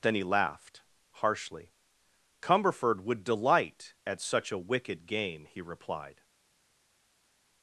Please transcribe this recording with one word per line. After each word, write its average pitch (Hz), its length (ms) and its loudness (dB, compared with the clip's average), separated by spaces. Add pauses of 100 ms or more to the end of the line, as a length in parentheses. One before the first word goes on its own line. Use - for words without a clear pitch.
Then 110 140 4
he 98 80 0
laughed 92 580 0 (300)
harshly. - 600 -2 (720)
"Cumberford 165 600 2
would 107 220 -4
delight 113 720 0 (120)
at 98 140 -4
such - 320 -2
a 107 60 -4
'wicked' 92 480 -4
game," 87 400 -4
he - 160 -14
replied. 80 600 -10 (1400)